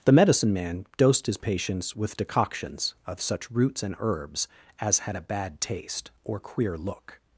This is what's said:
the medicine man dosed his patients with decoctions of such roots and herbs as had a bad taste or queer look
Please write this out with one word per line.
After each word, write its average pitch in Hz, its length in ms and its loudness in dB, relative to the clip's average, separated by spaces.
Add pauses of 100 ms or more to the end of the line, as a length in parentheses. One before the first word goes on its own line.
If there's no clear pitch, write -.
the - 80 8
medicine 151 400 8
man 90 360 -4 (100)
dosed 131 300 6
his 107 100 -2
patients 92 580 -4
with 104 220 -4
decoctions - 800 -2 (100)
of 92 160 -8
such - 300 -6
roots 123 320 0
and 98 160 -6
herbs 78 480 -4 (320)
as 107 200 0
had 98 180 -6
a 87 40 -8
bad 92 380 -8
taste - 520 -8 (120)
or 107 160 -6
queer 101 380 -4
look - 420 -10 (180)